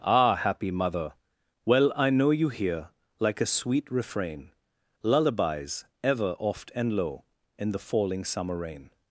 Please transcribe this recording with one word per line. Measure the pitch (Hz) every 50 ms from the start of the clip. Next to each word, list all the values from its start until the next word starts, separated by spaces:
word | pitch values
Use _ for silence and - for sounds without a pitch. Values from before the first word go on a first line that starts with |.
Ah, | - 90 110 127 127 120 101
happy | 87 - 104 95 _ 104 95
mother! | 90 92 92 90 85 87 80 71 - _ _ _ _ _ _ _ _ _ _
Well | 110 120 135 139 139 -
I | 143 139 135
know | 135 131 135 147
You | 151 151 160 147
hear, | 117 - 101 90 85 80 80 - _ _ _ _ _ _
like | 110 107 107 -
a | 117
sweet | - - - - 123 127 147 - -
refrain, | 127 127 113 - - 104 95 82 78 71 67 - _ _ _ _ _ _ _ _ _ _ -
Lullabies | 110 127 151 160 151 120 101 90 80 76 73 71 71 - - - _ _ _ -
ever | 135 139 117 107 92 87 -
oft | 107 104 101 - - - -
and | 120 120 117 107
low | 98 90 78 69 67 _ _ _ _ _ _ _ -
In | 104 107
the | 101 95
falling | - - - 110 101 95 92 95 95
summer | - - 101 90 90 90
rain. | 87 85 82 78 71 67 - _ _ _ _